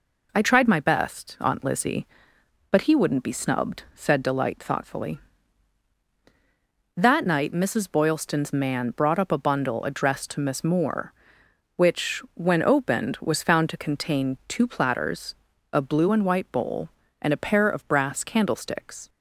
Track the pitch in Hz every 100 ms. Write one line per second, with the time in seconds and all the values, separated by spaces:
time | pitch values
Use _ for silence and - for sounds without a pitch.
0 | _ _ _ 202 214 254 240 165 156 151
1 | 76 - - - - - 139 - - -
2 | - _ _ _ _ _ _ 190 - 311
3 | 175 135 - - - - 62 - - -
4 | - 143 131 131 131 - - - - -
5 | - 156 _ _ _ _ _ _ _ _
6 | _ _ _ _ _ _ _ _ _ -
7 | 226 302 190 147 143 170 190 226 190 156
8 | 156 160 - 147 143 143 135 127 123 -
9 | 151 170 190 151 147 139 131 113 - 139
10 | 139 135 - - 143 131 160 180 143 -
11 | - _ _ _ _ _ _ - 175 -
12 | - - - - 175 170 - 285 - 120
13 | - - - 151 - 165 160 - - 147
14 | - 143 135 131 - - 240 - 131 123
15 | 76 - - - _ _ _ 147 139 151
16 | 175 214 190 185 - 127 - - 165 _
17 | _ _ 147 147 - 208 208 - _ 147
18 | 135 - - 226 208 113 - - - -
19 | - _